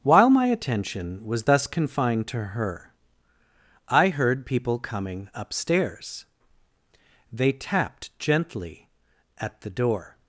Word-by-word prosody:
"While 170 - +9
my 260 -1 +6
attention 100 - -3
was 115 0 -3
thus 140 +2 +5
confined 125 -8 -1
to 120 -4 -4
her, 100 -3 -6 1.0
I 185 - +7
heard 130 -6 0
people 120 -2 -1
coming 100 -5 -7
upstairs. 170 - -2 1.1
They 130 +4 +2
tapped 175 +7 -4
gently 150 - -2 0.5
at - - -8
the 105 - -10
door. 110 -2 -2
120 Hz, 110 wpm, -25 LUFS, 105-150 Hz, 1.1 s, While